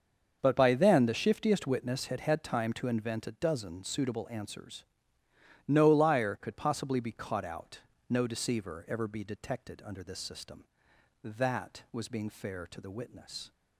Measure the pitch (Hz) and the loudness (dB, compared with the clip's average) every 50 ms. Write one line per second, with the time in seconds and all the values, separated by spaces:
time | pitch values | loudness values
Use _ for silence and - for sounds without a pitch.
0 | _ _ _ _ _ _ _ _ - 135 123 - 131 127 127 123 175 214 190 143 | _ _ _ _ _ _ _ _ 2 2 6 8 6 6 6 6 6 8 8 8
1 | 120 117 110 - - 214 214 - - 220 202 - - 135 131 - - 123 127 131 | 6 4 2 2 2 2 2 2 2 2 2 2 2 -2 -2 -2 -2 -4 -4 -4
2 | - - 127 120 - 151 156 151 - - - 117 113 113 113 - - 123 117 110 | -4 -6 -6 -4 0 0 0 0 0 -2 -2 0 0 0 -2 -2 -2 -2 -2 -2
3 | 107 117 113 110 - - 107 _ - 165 160 123 107 87 82 92 98 - - - | -2 -2 -4 -4 -6 -8 -6 _ 0 0 0 0 -4 -8 -12 -12 -10 -6 -2 -2
4 | 139 123 110 113 104 - 117 107 101 - - 87 - - - - _ _ _ _ | -2 -2 -2 -4 -6 -6 -8 -8 -8 -8 -10 -14 -14 -16 -18 -20 _ _ _ _
5 | _ _ _ _ _ _ _ _ _ - - _ _ - 143 151 156 156 156 147 | _ _ _ _ _ _ _ _ _ -20 -20 _ _ 2 6 8 8 8 8 8
6 | 151 160 151 127 113 101 101 - - 113 - - - 151 143 - - 135 135 127 | 6 4 4 2 2 -2 -4 -6 -10 -12 -10 -4 -2 -2 -2 -2 -2 -2 -2 -2
7 | 117 117 - - - - 117 101 92 85 82 85 - _ - - _ _ _ _ | -2 -4 -10 -10 -6 -4 -4 -4 -4 -6 -10 -10 -12 _ -20 -20 _ _ _ _
8 | _ _ 120 123 123 117 117 - - - 123 110 98 92 80 82 87 - 110 110 | _ _ 0 0 0 -2 -4 -4 -2 -2 -2 -2 -4 -6 -10 -10 -8 -6 -4 -4
9 | 113 104 107 110 101 101 104 _ - - 135 - _ - 90 - - 107 98 95 | -4 -4 -6 -8 -8 -8 -10 _ -6 -8 -8 -8 _ -16 -16 -14 -12 -12 -12 -12
10 | 90 95 90 - - - - - - - 80 - - _ _ _ _ _ _ _ | -12 -12 -12 -12 -10 -12 -12 -14 -14 -16 -18 -20 -20 _ _ _ _ _ _ _
11 | _ _ _ _ - 107 107 110 131 127 127 107 92 - - - - _ - 117 | _ _ _ _ -14 -14 -4 -2 -2 0 0 -4 -6 -10 -16 -20 -20 _ -8 -8
12 | 110 - - 110 104 107 - - - 104 95 90 85 - - - 95 98 95 113 | -8 -6 -6 -6 -6 -6 -8 -8 -10 -8 -8 -8 -10 -12 -14 -14 -14 -12 -10 -10
13 | 127 - 107 90 - - - - - - _ _ _ _ _ | -12 -12 -14 -20 -18 -16 -14 -14 -14 -16 _ _ _ _ _